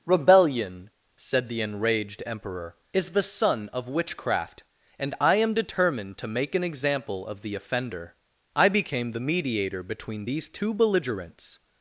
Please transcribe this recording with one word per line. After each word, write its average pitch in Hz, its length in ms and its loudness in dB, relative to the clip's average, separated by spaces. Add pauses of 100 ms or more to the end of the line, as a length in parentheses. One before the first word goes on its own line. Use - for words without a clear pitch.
"Rebellion," 135 800 6 (260)
said 127 320 0
the 113 140 -4
enraged 107 640 0
emperor, 92 500 -8 (160)
"is 185 200 0
the 196 100 2
son 143 480 0
of 123 180 -4
witchcraft, 123 760 -2 (340)
and 139 220 -4
I 165 160 6
am 220 180 2
determined 156 680 -2
to 110 160 -6
make 143 200 -2
an 180 80 2
example 139 640 -2
of 101 140 -8
the 104 120 -6
offender." 98 600 -6 (400)
I 180 140 6
became 131 420 0
the 117 80 -4
mediator 117 640 -2
between 107 440 -8
these 143 260 -4
two 214 240 -4
belligerents 143 840 0 (200)